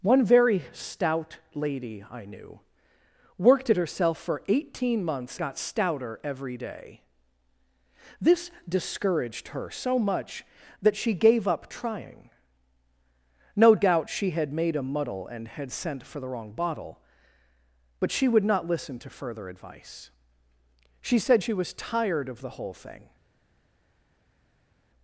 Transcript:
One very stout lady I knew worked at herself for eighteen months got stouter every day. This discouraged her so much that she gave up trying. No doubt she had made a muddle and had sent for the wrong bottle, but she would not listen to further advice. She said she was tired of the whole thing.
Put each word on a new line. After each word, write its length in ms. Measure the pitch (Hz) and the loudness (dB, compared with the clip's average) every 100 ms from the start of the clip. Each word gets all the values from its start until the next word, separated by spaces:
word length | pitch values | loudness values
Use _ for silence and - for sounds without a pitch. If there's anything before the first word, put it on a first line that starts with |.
One 240 | 185 269 | 6 4
very 380 | 196 240 240 190 - | 8 8 8 2 -2
stout 680 | - - - 165 165 156 - _ | -14 -14 -2 0 0 -4 -16 _
lady 500 | 147 147 139 120 104 113 | -4 -4 -4 -6 -10 -12
I 160 | 120 | -14
knew 360 | 101 104 92 92 _ _ _ _ _ _ _ - | -12 -14 -14 -18 _ _ _ _ _ _ _ 4
worked 320 | 190 269 247 | 6 6 4
at 80 | 180 | 2
herself 400 | 165 - 170 160 | 2 2 0 0
for 260 | - 147 - | -4 -4 2
eighteen 560 | 254 311 - 247 226 | 0 0 -4 0 0
months 360 | 170 135 123 - | 0 -2 -6 -6
got 200 | 151 - | -6 -6
stouter 640 | - - 185 143 120 113 | -6 -2 0 -2 -6 -6
every 340 | 147 131 135 123 | -8 -6 -8 -8
day. 460 | 113 90 - - _ _ _ _ _ _ _ _ _ _ - - | -8 -10 -16 -20 _ _ _ _ _ _ _ _ _ _ -20 0
This 300 | 214 349 - - - | 4 4 0 -16 -4
discouraged 840 | 180 - - 196 170 120 - - | -4 -4 -2 0 0 -2 -8 -10
her 220 | 143 92 | -8 -8
so 280 | - 247 254 | -6 -2 0
much 460 | 202 175 - - - - - - | 2 -2 -4 -14 -18 -20 -20 0
that 160 | 208 175 | 0 2
she 160 | 233 | -2
gave 340 | 180 220 233 190 | 6 6 6 2
up 200 | 170 - | -2 -4
trying. 600 | - 233 208 104 53 - _ _ _ _ _ _ _ _ _ _ _ _ - | -8 -6 -6 -10 -18 -20 _ _ _ _ _ _ _ _ _ _ _ _ 6
No 180 | 226 | 8
doubt 340 | 202 190 170 - | 8 4 2 0
she 220 | - 196 | -4 -2
had 220 | 160 147 | -2 -2
made 240 | 156 170 151 | 0 -2 -2
a 60 | |
muddle 440 | 131 147 135 98 92 | -2 -2 -2 -6 -8
and 200 | 120 113 | -10 -10
had 240 | - 139 | -10 -10
sent 360 | - 170 139 - | -8 -6 -8 -10
for 140 | 147 | -10
the 80 | 127 | -8
wrong 240 | 123 107 | -8 -8
bottle, 480 | 120 170 139 82 85 _ _ _ _ _ _ _ _ _ _ | -4 -4 -4 -10 -14 _ _ _ _ _ _ _ _ _ _
but 120 | 185 | -4
she 180 | - 262 | 0 4
would 160 | 226 | 4
not 240 | 202 196 170 | 4 0 0
listen 300 | 170 - 123 | -4 -4 -10
to 80 | 123 | -12
further 400 | - 131 107 95 | -10 -10 -8 -10
advice. 640 | 90 90 - - - - _ _ _ _ _ _ _ _ _ | -12 -16 -18 -18 -20 -20 _ _ _ _ _ _ _ _ _
She 180 | - 240 | 0 0
said 240 | - 233 | 6 4
she 140 | - | 4
was 200 | 196 175 | -2 -2
tired 540 | - - 233 220 160 131 | -6 -4 -2 0 -2 -4
of 140 | 117 | -8
the 140 | 131 - | -12 -8
whole 180 | 104 | -8
thing. 360 | 87 - 104 - _ _ _ _ _ _ _ _ _ _ _ _ _ _ _ _ _ _ _ | -8 -16 -18 -20 _ _ _ _ _ _ _ _ _ _ _ _ _ _ _ _ _ _ _